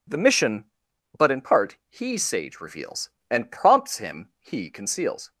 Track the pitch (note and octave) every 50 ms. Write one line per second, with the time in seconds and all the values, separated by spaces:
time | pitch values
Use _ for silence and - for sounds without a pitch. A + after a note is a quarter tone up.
0 | _ - - D3+ G3+ C4+ B3+ - D#3+ A#2+ G#2+ G#2 - _ _ _ _ _ _ _
1 | _ _ - - D#3 C#3 C3+ C3 C3 - C#3+ A#2 G2+ G2 - _ _ _ _ -
2 | A#3+ B3+ B3 G3+ - - - F#2 D2+ C2 - - E2 D#2 - D#2 B1 - - -
3 | - _ _ _ _ _ B2 A#2+ A#2 - - - - F#3 B3+ C4+ B3+ - - -
4 | A2 E2 D2 D#2 - _ _ _ _ - - B2 F2 D2+ - - G2+ G2+ - -
5 | E3 A#2+ - - - - _ _